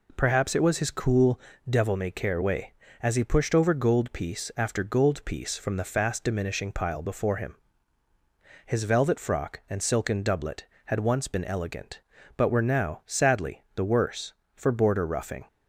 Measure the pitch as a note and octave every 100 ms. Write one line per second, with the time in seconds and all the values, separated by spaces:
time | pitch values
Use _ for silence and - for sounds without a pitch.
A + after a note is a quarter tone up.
0 | _ - C3 B2+ C3+ D3 E3 D#3+ D3 -
1 | - B2+ B2+ B2 - - - B2 G#2+ F#2+
2 | F#2 - G#2+ E2+ G2 E2 - _ - -
3 | A#2+ B2 A#2 D3+ - E3 E3 D3+ A#2+ A#2+
4 | A#2+ - F2 - - - A2+ - G2+ B2+
5 | C#3+ C#3+ - - - - - F#2+ F2+ G#2+
6 | A2 - A#2+ A2 G2 - G2 - F2 D#2
7 | E2+ - G#2+ G2 C#2+ - _ _ _ _
8 | _ _ _ _ _ - - A#2 G#2+ A#2
9 | C#3+ E3+ - E2 C#2+ - _ G2+ - A#2
10 | A2 G2+ G#2 F2+ D2+ - - _ - A2
11 | G#2+ C3 - F#2+ F2+ F#2+ E2+ - - -
12 | _ _ - - A2 A#2 A#2 C3+ F2 D#2
13 | - - C#3 A#2+ D2+ - _ - G2 A#2
14 | G2 - - _ _ _ C#3 A#2 A2 G2+
15 | E2 D2 - C2 - _